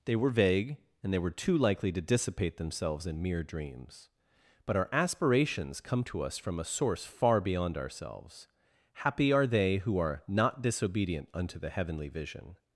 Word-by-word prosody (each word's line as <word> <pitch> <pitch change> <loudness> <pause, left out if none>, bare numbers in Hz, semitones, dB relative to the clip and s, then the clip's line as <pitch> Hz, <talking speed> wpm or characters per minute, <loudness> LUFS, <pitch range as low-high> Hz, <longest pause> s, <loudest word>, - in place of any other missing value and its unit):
They 120 - +1
were 130 +5 +3
vague, 110 +3 +3 0.3
and 95 - -2
they 95 - +2
were 90 0 -2
too 175 - +1
likely 100 - +2
to 95 - -3
dissipate 105 - 0
themselves 80 -1 -4
in 80 -1 -6
mere 90 -2 -2
dreams. 75 -5 -11 0.6
But 110 - -1
our 95 -1 +1
aspirations 145 - +2
come 125 -1 -1
to - - -6
us - - -4
from 85 -2 -5
a - - -4
source 80 - -1
far 115 -3 +3
beyond 90 -4 -2
ourselves. 65 -1 -10 0.5
Happy 140 -1 +2
are 140 0 +6
they 95 -5 +3
who 95 0 -1
are 80 -4 -1
"not 110 +5 +2
disobedient 105 - -1
unto 90 +2 -6
the - - -6
heavenly 80 -6 -5
vision"! - - -10
95 Hz, 175 wpm, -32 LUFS, 85-120 Hz, 0.6 s, are